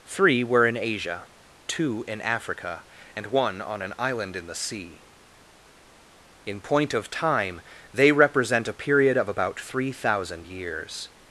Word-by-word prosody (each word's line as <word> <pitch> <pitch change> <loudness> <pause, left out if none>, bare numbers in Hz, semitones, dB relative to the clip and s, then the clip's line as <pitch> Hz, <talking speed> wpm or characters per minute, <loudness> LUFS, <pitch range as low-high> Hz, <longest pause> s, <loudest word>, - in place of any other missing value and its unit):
Three 140 -11 +4
were 120 0 +5
in 115 0 +2
Asia, 110 -4 -4 0.4
two 140 -10 -2
in 110 0 -7
Africa, 115 0 -4 0.3
and 105 0 -8
one 125 -6 0
on 105 -2 -7
an 95 +1 -7
island 120 -6 -3
in 85 - -8
the - - -11
sea. - - -7 1.4
In 100 0 -8
point 145 +5 +1
of - - -3
time 100 - 0 0.3
they 140 +3 +8
represent 130 -6 +4
a 110 - -4
period 140 +1 +4
of 105 - +1
about 100 - -2
three 130 +1 -4
thousand 95 -9 -3
years. 95 0 -8
115 Hz, 150 wpm, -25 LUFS, 100-135 Hz, 1.4 s, they